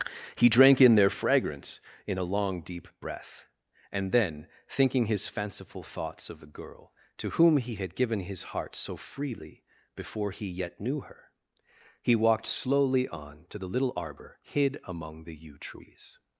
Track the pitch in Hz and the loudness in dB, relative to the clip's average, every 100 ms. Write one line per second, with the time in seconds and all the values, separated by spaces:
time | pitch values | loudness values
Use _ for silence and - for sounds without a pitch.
0 | - - - - 120 113 135 135 131 107 | -10 -12 -16 2 6 8 8 10 8 8
1 | 98 - 117 135 92 71 - - - - | 6 2 2 2 0 -6 -8 -10 -14 -16
2 | - 92 90 101 98 90 82 87 - _ | -6 -4 0 0 0 -2 -6 -10 -10 _
3 | 78 76 - - - _ _ _ _ 101 | -8 -8 -12 -20 -20 _ _ _ _ -4
4 | 95 117 92 76 76 _ _ - 135 131 | 2 2 2 -4 -16 _ _ 2 2 2
5 | 107 104 - - 104 - 95 95 82 - | 0 0 -2 -4 -6 -8 -10 -12 -10 -6
6 | 80 - - 78 76 73 78 - - _ | -6 -6 -10 -10 -14 -12 -12 -14 -20 _
7 | _ - 104 - 170 151 117 101 92 - | _ -8 -6 4 4 4 0 -6 -6 -2
8 | 123 107 90 95 - 92 80 - - 87 | -2 0 -4 -8 -6 -6 -6 -6 -6 -8
9 | - - 143 110 78 - _ _ _ - | -10 -8 -6 -6 -12 -16 _ _ _ -12
10 | 92 110 101 - 101 90 87 _ 104 147 | -8 -4 -4 -4 -6 -4 -6 _ -4 -4
11 | - - _ _ _ _ _ _ - _ | -8 -20 _ _ _ _ _ _ -20 _
12 | - 117 110 110 - - 127 139 135 131 | 0 4 4 2 0 -4 0 2 2 2
13 | 127 78 73 73 - 98 92 113 131 90 | 0 -6 -10 -16 -12 -8 -4 -2 -2 -2
14 | 80 69 71 _ - 147 139 131 - 85 | -6 -10 -16 _ -6 0 0 -2 -10 -8
15 | 80 80 80 78 80 71 - - - - | -8 -10 -12 -12 -14 -14 -14 -14 -18 -18
16 | - - _ | -18 -18 _